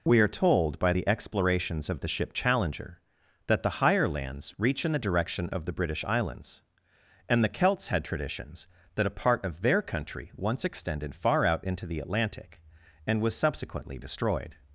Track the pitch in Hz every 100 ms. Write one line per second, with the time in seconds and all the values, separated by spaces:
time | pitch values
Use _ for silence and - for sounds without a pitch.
0 | - 117 110 - 185 113 80 71 90 90
1 | - 107 - 101 92 90 - 80 73 78
2 | 85 - 85 - 127 127 87 - - 87
3 | _ _ _ _ - 107 101 - 139 196
4 | 120 73 67 69 - - 113 135 160 151
5 | 107 87 85 - 87 87 82 82 85 76
6 | - 117 92 - - - _ _ _ _
7 | _ _ - 120 110 - 185 196 - 90
8 | 73 73 71 - 64 78 - - _ -
9 | 98 - 123 120 92 82 110 190 - 82
10 | 80 - - - 98 127 185 - - 76
11 | 73 - 113 151 101 82 95 90 85 80
12 | - 104 110 - - - - - - _
13 | - 110 110 - 156 - - - - 65
14 | 67 - 117 80 78 - _